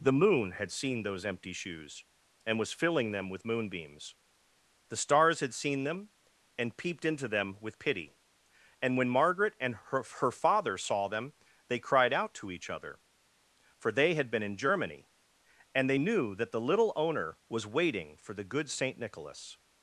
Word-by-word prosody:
The 135 -1 +6
moon 135 - +5
had 100 -1 -5
seen 125 0 -2
those 100 -2 -5
empty 95 -2 -6
shoes, 85 -5 -10 0.4
and 110 0 +1
was 110 - -1
filling 165 -10 +2
them 95 -2 -4
with 95 +1 -10
moonbeams. 95 -10 -5 0.7
The - - -8
stars 160 +2 +6
had 140 -5 -2
seen 140 0 -1
them, 180 +9 -4 0.5
and 120 -1 -2
peeped 175 -2 -5
into 155 -4 0
them 100 -3 -1
with 110 0 -10
pity; - - -3 0.6
and 130 0 +2
when 130 -1 +3
Margaret 185 +11 +4
and 125 -2 -1
her 135 +5 -3 0.2
her - - +4
father - - +3
saw 100 0 0
them 110 +8 -5 0.3
they 125 - 0
cried 125 +1 +5
out 210 +2 +1
to 105 - -10
each 90 -1 -9
other, - - -9 0.8
for - - -1
they 175 - +5
had 145 -5 0
been 115 -1 0
in 100 -1 -6
Germany, - - 0 0.7
and 135 0 +3
they 135 0 +4
knew 140 - +1
that 115 +4 -3
the - - -2
little 215 - +3
owner 155 +1 -1
was 115 -2 -4
waiting 100 - 0
for 110 - -13
the 105 0 -8
good 140 - -3
Saint 130 -1 -1
Nicholas. - - -11
120 Hz, 180 wpm, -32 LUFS, 100-145 Hz, 0.8 s, The